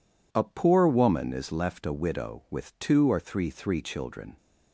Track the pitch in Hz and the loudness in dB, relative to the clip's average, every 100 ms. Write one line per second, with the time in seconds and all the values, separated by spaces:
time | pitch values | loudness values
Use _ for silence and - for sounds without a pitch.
0 | _ _ _ 110 - - 170 185 175 120 | _ _ _ -4 -4 0 4 4 4 4
1 | 120 78 64 64 - 80 90 - 80 73 | 4 2 -2 -6 -6 -4 -4 -4 -8 -2
2 | 85 69 57 57 _ 69 - _ - 147 | -2 -2 -8 -12 _ -10 -10 _ 2 4
3 | 147 92 - 101 82 - 104 82 - - | 4 2 -2 -4 -4 -4 -4 -4 -4 -8
4 | 64 - 52 - _ _ _ | -8 -10 -14 -18 _ _ _